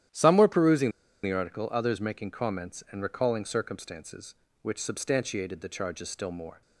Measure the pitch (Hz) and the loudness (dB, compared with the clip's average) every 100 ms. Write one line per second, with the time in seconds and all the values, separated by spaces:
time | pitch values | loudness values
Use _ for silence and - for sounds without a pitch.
0 | _ - 156 190 208 180 160 151 127 - | _ 6 8 10 8 8 6 6 2 -2
1 | _ _ 98 92 87 - 110 117 117 101 | _ _ -2 -2 -4 -6 -4 0 0 0
2 | 107 104 101 - 117 92 87 - - 101 | -4 -6 -10 -4 -4 -4 -8 -14 -12 -8
3 | 98 - 127 113 101 117 - 98 - 82 | -8 0 0 0 -2 -4 -4 -10 -12 -14
4 | - 98 - - _ _ 110 107 - 101 | -14 -16 -18 -20 _ _ -8 -6 -6 -6
5 | - 135 123 104 92 87 92 - 92 82 | -2 -2 -2 -6 -6 -8 -12 -6 -8 -6
6 | 87 - 95 87 82 - _ _ | -12 -8 -8 -8 -12 -16 _ _